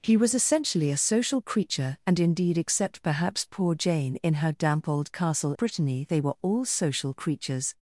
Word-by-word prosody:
He 225 0 +5
was 235 +1 +4
essentially 255 - +3
a 140 - -1
social 235 - +2
creature 145 -11 -2
and 180 -1 +3
indeed 175 0 +2
except 190 +4 0
perhaps 170 +2 -1
poor 175 -4 -1
Jane 150 -5 -1
in 165 -2 +2
her 160 +2 0
damp 155 +1 -1
old 145 -1 -2
castle 155 -4 -1
Brittany 145 - -2
they 160 -3 +1
were 140 -1 -2
all 225 +7 0
social 140 - 0
creatures. 135 -3 -3
165 Hz, 175 wpm, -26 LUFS, 145-195 Hz, -, He